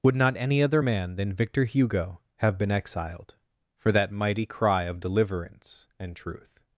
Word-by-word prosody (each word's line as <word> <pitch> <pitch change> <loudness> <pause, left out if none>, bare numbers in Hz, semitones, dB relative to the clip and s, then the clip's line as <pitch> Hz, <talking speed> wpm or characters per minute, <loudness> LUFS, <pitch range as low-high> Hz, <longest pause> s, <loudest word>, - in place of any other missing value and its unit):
Would 130 -1 +6
not 130 0 +4
any 140 +4 +2
other 155 +2 +4
man 100 -10 -1
than 100 0 -3
Victor 115 +7 0
Hugo 100 -8 0 0.2
have 110 -3 +1
been 105 +1 -1
exiled 85 -4 -5 0.4
for 110 - +2
that 100 -1 +2
mighty 105 +2 -1
cry 100 -4 +1
of 90 0 -7
deliverance 95 -2 -3
and 90 -2 -11
truth? - - -14
105 Hz, 170 wpm, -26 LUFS, 90-120 Hz, 0.4 s, Would